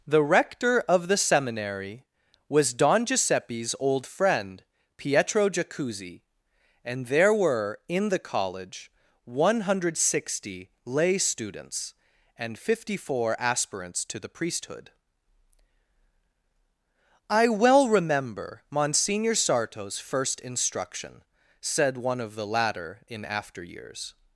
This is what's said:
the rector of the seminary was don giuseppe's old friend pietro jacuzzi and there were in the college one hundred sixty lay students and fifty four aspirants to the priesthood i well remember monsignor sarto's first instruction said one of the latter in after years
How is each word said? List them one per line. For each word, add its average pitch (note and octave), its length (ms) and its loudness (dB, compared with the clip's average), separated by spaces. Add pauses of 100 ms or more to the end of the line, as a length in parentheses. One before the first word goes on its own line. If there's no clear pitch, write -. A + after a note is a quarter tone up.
the D3+ 160 4
rector A#3 640 2
of F3 200 2
the G3 100 2
seminary A2 880 -2 (440)
was C3+ 240 2
don D#3 320 4
giuseppe's A#2+ 760 -2
old C3+ 280 0
friend A2 560 0 (340)
pietro F3+ 500 2
jacuzzi A#2 760 -6 (600)
and B2+ 220 -8
there D#3+ 280 4
were B2 540 0
in G3 220 -2
the F#3+ 80 0
college F#2 760 -6 (340)
one E3 360 0
hundred F3 360 0
sixty - 760 -4 (140)
lay E3+ 340 0
students E2 760 -6 (420)
and A2+ 220 -8
fifty G#3+ 440 -4
four A#2 380 -2
aspirants G#2+ 680 -4
to - 140 -10
the G2+ 100 -12
priesthood - 600 -8 (2500)
i A3 180 4
well B3 400 6
remember C3+ 840 0
monsignor G3+ 640 0
sarto's A2 640 0
first - 400 -4
instruction A2 840 -6 (380)
said C3+ 340 0
one B2 240 -2
of A2 140 -8
the G#2+ 140 -6
latter G#2 600 -2
in G#2+ 160 -10
after G#2 400 -8
years - 520 -14 (200)